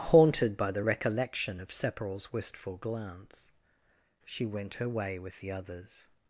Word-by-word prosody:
Haunted 150 -10 +9
by 100 -1 +1
the 100 +1 -2
recollection 110 -2 +1
of 95 +1 -11
Sepperl's 105 -6 -3
wistful 95 -1 -5
glance, 100 -3 -8 0.7
she 125 - -4
went 100 -2 -6
her 120 - -2
way 100 -6 -2
with 95 +1 -12
the 95 - -7
others. 95 -2 -9
100 Hz, 145 wpm, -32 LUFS, 95-115 Hz, 0.7 s, Haunted